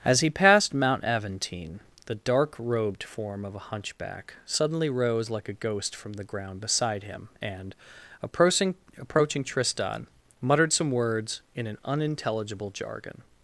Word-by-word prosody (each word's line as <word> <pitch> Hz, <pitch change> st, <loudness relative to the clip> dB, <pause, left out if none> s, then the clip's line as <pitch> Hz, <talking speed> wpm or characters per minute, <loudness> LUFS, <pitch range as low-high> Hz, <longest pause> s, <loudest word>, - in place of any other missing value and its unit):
As 125 Hz, 0 st, +6 dB
he 160 Hz, -, +3 dB
passed 200 Hz, +3 st, +8 dB
Mount 130 Hz, -1 st, +2 dB
Aventine 95 Hz, -6 st, -4 dB, 0.3 s
the 115 Hz, -, -4 dB
dark 130 Hz, +7 st, +1 dB
robed 115 Hz, -4 st, -2 dB
form 100 Hz, -2 st, -8 dB
of 100 Hz, -, -10 dB
a 100 Hz, -, -13 dB
hunchback 105 Hz, -2 st, -9 dB
suddenly 155 Hz, 0 st, +1 dB
rose 120 Hz, -3 st, 0 dB
like 110 Hz, -2 st, -6 dB
a 100 Hz, -, -6 dB
ghost 105 Hz, 0 st, -4 dB
from 105 Hz, -, -12 dB
the 100 Hz, 0 st, -10 dB
ground 95 Hz, -1 st, -10 dB
beside 110 Hz, -1 st, +1 dB
him 105 Hz, +1 st, -13 dB
and, 95 Hz, -2 st, -9 dB, 0.5 s
approaching 180 Hz, +2 st, +4 dB, 0.3 s
approaching 150 Hz, -2 st, +1 dB
Tristan, 130 Hz, -2 st, -2 dB, 0.3 s
muttered 150 Hz, +5 st, +4 dB
some 160 Hz, -2 st, +4 dB
words 115 Hz, -3 st, -1 dB
in 120 Hz, -2 st, -6 dB
an 105 Hz, -, -9 dB
unintelligible 110 Hz, -8 st, -3 dB
jargon. 95 Hz, -, -10 dB
115 Hz, 145 wpm, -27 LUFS, 105-145 Hz, 0.5 s, passed